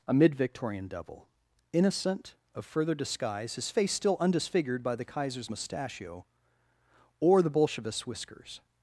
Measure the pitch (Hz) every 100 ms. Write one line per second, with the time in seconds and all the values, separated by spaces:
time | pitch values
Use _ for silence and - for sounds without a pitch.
0 | - 131 160 139 127 - 117 101 95 90
1 | - - _ _ _ _ _ 165 196 -
2 | 190 190 - _ _ - 101 156 160 151
3 | 135 - 117 101 113 - - - 202 -
4 | 202 180 175 170 - 190 139 123 123 120
5 | 123 151 139 127 117 107 - 95 135 -
6 | 90 87 - _ _ _ _ _ _ _
7 | _ _ 160 190 165 147 151 - 110 -
8 | - 113 - - - - _ _